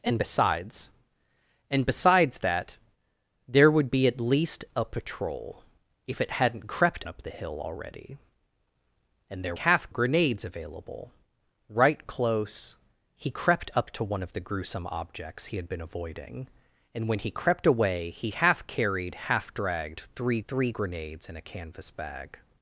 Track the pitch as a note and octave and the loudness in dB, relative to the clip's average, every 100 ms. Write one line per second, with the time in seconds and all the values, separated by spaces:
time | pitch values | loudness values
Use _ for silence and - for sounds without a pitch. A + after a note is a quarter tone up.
0 | - A#2 - - G#2 E2 G2+ - - _ | 0 0 2 4 4 2 -4 -10 -12 _
1 | _ _ _ _ _ _ _ C3+ C3 - | _ _ _ _ _ _ _ 0 2 6
2 | F3+ F#3 D#3 - F#2 F2 - - _ _ | 6 8 4 2 -2 -2 -4 -16 _ _
3 | _ _ _ _ - C3 D3+ D#3 C3+ C3+ | _ _ _ _ 2 8 8 8 2 4
4 | C3 B2+ A#2 C#3 E3 - - B2+ A2+ - | 4 4 2 2 2 -4 -4 -4 -2 -4
5 | - - F2+ C2+ A1 - - _ _ _ | -6 -6 -4 -4 -8 -14 -20 _ _ _
6 | - - B2 - B2 A#2 A2 - F3 - | -10 -4 -4 2 0 0 -10 2 2 2
7 | E2+ - - - E2+ D2+ D2+ E2+ - - | -12 -10 -12 -10 -8 -6 -6 -8 -10 -12
8 | - C#3 _ _ _ _ _ _ _ _ | -16 -18 _ _ _ _ _ _ _ _
9 | _ _ _ F#2 F#2 E2+ E3 F3 - - | _ _ _ -8 -6 -2 2 2 0 0
10 | B2 D#3+ D#3+ A2 - E2+ D#2 D#2+ - - | 2 4 4 0 -6 -8 -10 -12 -12 -12
11 | - _ _ _ _ _ _ G#2+ C3+ D3+ | -14 _ _ _ _ _ _ 4 4 4
12 | - - A#2 A2 G#2 - - - _ _ | -8 0 2 2 -2 -6 -8 -12 _ _
13 | _ _ C#3 - - E3+ - - - - | _ _ -6 0 2 2 2 -2 -2 -6
14 | G#2 G2+ F2+ - F2+ G2+ E2+ F#2+ F2 E2 | -4 -2 -4 -8 -4 -4 -2 -4 -4 -6
15 | E2+ - D#2+ - - G2+ E2+ F2 E2 F2+ | -6 -10 -10 -8 -6 -6 -6 -8 -6 -8
16 | E2 D#2 C#2+ A#2+ C3 _ _ _ _ A#2 | -8 -8 -10 -12 -12 _ _ _ _ -6
17 | A2+ G#2+ G#2+ - - F3+ E3 A#2 G2+ F2+ | 0 0 -2 0 0 4 4 6 4 2
18 | E2+ - A2 - E3+ - - - G#2+ F#2+ | -4 -6 -6 2 2 2 -4 -2 0 0
19 | F2+ - - A#2+ - - G2 E2+ D#2 D#2+ | -4 -8 -2 -2 -2 -4 -2 -2 -4 -10
20 | - - B2 A2+ G2+ C3 B2 A2 G2 F2 | -14 -4 0 0 -2 -2 -2 -2 -4 -4
21 | D#2 D#2+ - D#2+ - F#2 E2 D#2 - - | -8 -10 -12 -12 -12 -12 -12 -12 -12 -10
22 | D2+ C#2 C#2 - _ _ | -10 -10 -12 -16 _ _